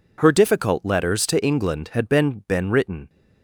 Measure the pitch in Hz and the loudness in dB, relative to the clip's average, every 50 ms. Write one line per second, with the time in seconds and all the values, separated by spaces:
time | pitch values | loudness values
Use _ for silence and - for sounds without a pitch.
0 | _ _ _ - 151 156 147 175 208 - 220 - - 110 87 - - 98 98 90 | _ _ _ 4 4 4 6 6 4 4 2 0 0 -2 -2 0 0 0 0 0
1 | 85 87 98 107 - - 165 - - 139 147 139 104 87 78 76 80 - - 117 | 0 0 -2 -2 -2 -2 -2 -2 0 0 -2 0 -2 -2 -4 -4 -8 -6 -4 -4
2 | 113 - 139 147 151 143 123 104 - - 98 90 90 98 107 135 - - 90 76 | -2 0 0 2 2 0 -4 -6 -6 -4 -2 -2 0 0 0 -2 -2 -2 -8 -12
3 | 69 - _ _ _ _ _ _ | -12 -18 _ _ _ _ _ _